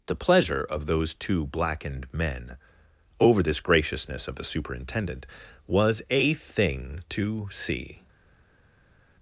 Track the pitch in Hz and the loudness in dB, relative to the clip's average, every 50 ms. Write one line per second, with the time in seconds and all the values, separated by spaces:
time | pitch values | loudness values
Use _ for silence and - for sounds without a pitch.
0 | _ - 90 - - - 180 185 147 - 71 67 - - - 85 76 78 82 80 | _ -4 -6 0 4 6 6 6 6 4 0 -2 -2 -4 -4 -4 0 0 0 2
1 | 80 80 - _ - - 98 85 76 67 69 80 85 80 78 - - 73 69 67 | 2 0 -2 _ -2 0 0 0 0 -2 -2 -2 -2 -2 -2 -6 -6 -8 -8 -8
2 | 67 - - 78 82 76 65 60 60 60 60 - _ _ _ - _ _ _ _ | -10 -8 -4 -4 -2 -2 -4 -8 -12 -14 -16 -18 _ _ _ -20 _ _ _ _
3 | _ _ _ - 113 117 117 101 82 80 76 - - - 85 82 76 - - - | _ _ _ 6 6 6 8 6 4 2 0 0 2 4 4 4 4 2 -2 -4
4 | - - 65 60 - - 67 - - - - 78 76 - 65 62 64 64 - 110 | -4 -4 -4 -6 -6 -6 -6 -6 -6 -4 -4 -4 -4 -4 -8 -8 -10 -6 -4 -4
5 | 104 80 65 64 - - - - - - - - _ - 87 98 107 110 113 110 | -4 -4 -6 -10 -12 -18 -20 -20 -20 -20 -20 -20 _ 2 4 4 4 4 2 0
6 | - - 127 139 139 147 156 - - - - - 101 78 67 65 65 67 73 82 | -2 0 0 2 2 2 -2 -2 -6 -6 0 0 0 0 0 -4 -8 -10 -12 -12
7 | - _ - - 101 104 110 110 107 101 - - - - 73 60 - - - - | -10 _ -4 -2 -2 -2 -4 -6 -8 -6 -4 -2 -2 -2 -2 -4 -8 -12 -16 -20
8 | - _ _ _ _ _ _ _ _ _ _ _ _ _ _ _ _ _ _ _ | -20 _ _ _ _ _ _ _ _ _ _ _ _ _ _ _ _ _ _ _
9 | _ _ _ _ | _ _ _ _